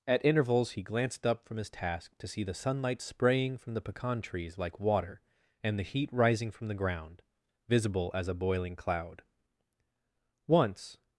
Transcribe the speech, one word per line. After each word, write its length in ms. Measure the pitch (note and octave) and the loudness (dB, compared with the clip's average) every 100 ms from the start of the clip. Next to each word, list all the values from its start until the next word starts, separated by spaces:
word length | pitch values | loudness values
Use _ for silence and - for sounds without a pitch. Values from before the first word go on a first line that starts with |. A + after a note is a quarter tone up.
| - | 2
At 180 | B2+ | 4
intervals 480 | D3 D#3 B2 A#2+ A#2+ | 6 6 6 4 2
he 120 | - | -4
glanced 420 | F#2 A2 B2+ - | -4 -2 -2 0
up 180 | A#2+ A#2 | -2 -2
from 140 | _ A2 | _ -8
his 120 | G#2 | -8
task 480 | - F2 F2 - _ | -6 -4 -4 -8 _
to 80 | G2+ | -10
see 160 | - | -6
the 100 | F#2+ | -6
sunlight 480 | F2+ C3 C3+ C3 B2+ | -4 -4 -2 -2 -4
spraying 560 | - - B2 C3 C3 C3 | -8 2 2 4 0 -4
from 160 | - | -6
the 80 | A2 | -6
pecan 400 | - - B2 A#2+ | -6 -6 -4 -4
trees 360 | - F2+ E2+ F2 | -4 -6 -8 -4
like 220 | F2 - | -6 -2
water 420 | G#2 G2+ E2+ - _ _ _ _ | 2 2 0 -12 _ _ _ _
and 160 | A2 G#2 | -4 -2
the 60 | |
heat 260 | F2+ C3+ D3 | -2 -4 -2
rising 380 | B2 A#2 A2 A2+ | 4 4 4 -2
from 160 | - A2 | -6 -6
the 80 | |
ground, 460 | G2+ F#2+ E2+ D#2+ E2+ _ _ _ _ - | -2 -2 -2 -8 -18 _ _ _ _ 2
visible 420 | A#2 G#2+ F#2+ F2 | 2 4 0 0
as 160 | F#2+ F2+ | -2 -2
a 40 | |
boiling 440 | F2+ F#2 F#2 F2+ F2+ | -2 0 0 -2 -6
cloud. 460 | - E2+ E2+ - _ _ _ _ _ _ _ _ _ _ _ _ - | -2 -2 -4 -16 _ _ _ _ _ _ _ _ _ _ _ _ 4
Once 520 | E3 A2+ F#2 - - _ | 4 4 -2 -16 -20 _